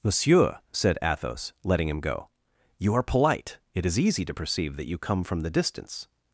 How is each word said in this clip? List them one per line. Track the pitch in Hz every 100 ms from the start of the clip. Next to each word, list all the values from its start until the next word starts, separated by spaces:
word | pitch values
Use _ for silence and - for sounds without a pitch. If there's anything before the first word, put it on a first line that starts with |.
"Monsieur," | 104 - 139 175 92 - _
said | - 101 82
Athos, | 82 76 60 60 - _
letting | 92 87 78
him | 76
go, | 76 50 - _ _ _ _ _
"you | 98
are | 117
polite; | - 127 151 135 - - _
it | 92
is | 87 85
easy | 202 -
to | 90
perceive | 78 78 - 78 71
that | 67
you | 87
come | - 95
from | 87 85
the | 80
distance." | 117 - - - - - _ _